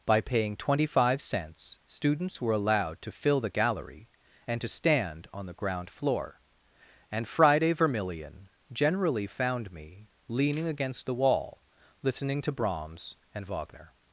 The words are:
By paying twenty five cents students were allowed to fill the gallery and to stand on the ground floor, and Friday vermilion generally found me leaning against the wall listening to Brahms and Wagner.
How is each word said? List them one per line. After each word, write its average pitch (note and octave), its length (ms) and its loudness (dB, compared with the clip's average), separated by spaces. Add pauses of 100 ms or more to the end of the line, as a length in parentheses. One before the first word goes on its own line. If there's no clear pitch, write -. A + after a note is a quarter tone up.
By G#2+ 140 4
paying G#2+ 380 -2
twenty C#3+ 300 0
five C3 340 2
cents - 640 -2
students D3+ 560 -2
were A#2 120 2
allowed G2+ 500 0
to A2 80 -8
fill C#3+ 280 0
the G#2+ 120 -2
gallery G#2 580 -2 (380)
and A#2 140 -2
to A#2 80 -4
stand G2 640 0
on G2 140 -8
the F2 120 -10
ground F2+ 320 -2
floor, A2 500 -2 (720)
and A2 160 -4
Friday D#3 460 6
vermilion F#2 760 -2 (220)
generally D3 560 2
found B2 460 -2
me E2+ 380 -14 (180)
leaning D3 400 0
against C#3 360 -4
the B2+ 100 0
wall A#2+ 480 2 (380)
listening C#3 420 0
to C#3+ 100 -2
Brahms E2+ 640 -4 (180)
and G2+ 120 -6
Wagner. D#2+ 460 -8 (200)